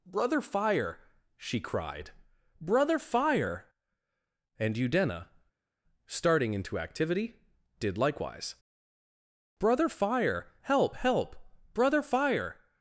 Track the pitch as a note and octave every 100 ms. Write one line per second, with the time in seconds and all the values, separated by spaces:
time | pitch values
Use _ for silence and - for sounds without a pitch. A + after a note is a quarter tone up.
0 | F3+ F#3+ A#3+ D4+ - G3 G#3+ F3+ F2+ -
1 | - _ _ _ - A2+ - E2 D#2+ C#2+
2 | - - - _ _ _ D#3+ A#3+ C#4+ D#4+
3 | - A#3+ D4+ C4 F#2+ F2 - _ _ _
4 | _ _ _ _ _ _ A2 A2 B2+ E3+
5 | F3+ E2+ E2 _ _ _ _ _ _ _
6 | _ - E3+ D#3+ A#2 G2+ F#2+ F#2+ E2 -
7 | D#3+ F3 A3 - _ _ _ _ G#2 F#2
8 | C#3 D3+ C2+ - - - _ _ _ _
9 | _ _ _ _ _ _ G#3 B3 E4 -
10 | G3+ B3 F3 F2 - _ - C#4 D#3+ -
11 | B3+ G#3 F#2+ - - - - - C4 D4
12 | C#4+ B3+ C#4+ F3 F2+ - _ _